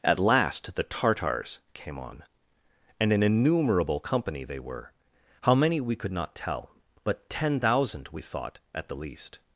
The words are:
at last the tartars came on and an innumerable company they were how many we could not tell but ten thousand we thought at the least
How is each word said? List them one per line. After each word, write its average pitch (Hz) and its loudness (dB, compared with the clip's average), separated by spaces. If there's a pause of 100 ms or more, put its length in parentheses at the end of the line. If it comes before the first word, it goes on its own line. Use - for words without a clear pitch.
at 82 4
last 101 2
the 85 -2
tartars 76 0 (140)
came 71 -10
on 60 -12 (760)
and 107 4
an 101 4
innumerable 110 4
company 82 -4
they 67 -8
were 64 -12 (500)
how 131 6
many 156 4
we 120 -2
could 101 -6
not 85 -4
tell - -6 (320)
but - -4
ten 147 -2
thousand 117 0
we 80 -8
thought - -8 (140)
at - -8
the - -8
least - -10 (160)